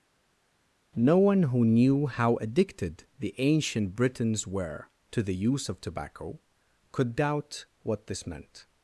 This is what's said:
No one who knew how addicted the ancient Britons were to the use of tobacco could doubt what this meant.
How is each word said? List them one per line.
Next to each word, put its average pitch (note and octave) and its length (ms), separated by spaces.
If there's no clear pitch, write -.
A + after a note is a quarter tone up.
No C3+ 220
one G3 260
who B2 200
knew B2+ 420
how A#2 300
addicted A2 680
the G#2 200
ancient B2 580
Britons A#2 500
were F2+ 440
to A#2+ 100
the G2 120
use A2 380
of F#2+ 100
tobacco E2 600
could A#2+ 240
doubt D3 520
what A2 240
this - 180
meant. - 400